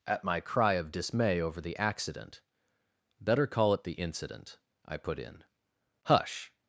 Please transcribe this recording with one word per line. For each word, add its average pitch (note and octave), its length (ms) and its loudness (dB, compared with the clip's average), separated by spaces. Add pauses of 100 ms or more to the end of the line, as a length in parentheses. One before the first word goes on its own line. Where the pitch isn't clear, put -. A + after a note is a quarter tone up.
At G#2 160 -2
my F2 160 0
cry G#2+ 340 4
of E2 180 -2
dismay F#2 500 0
over E2 200 -4
the D#2+ 160 -8
accident" E2 640 -4 (760)
"Better C3 280 2
call G#2+ 260 4
it G2 120 0
the F2 100 -6
incident," C#2 640 -8 (280)
I D2+ 120 -8
put D#2 220 -6
in. B1+ 240 -14 (640)
"Hush! - 480 2 (160)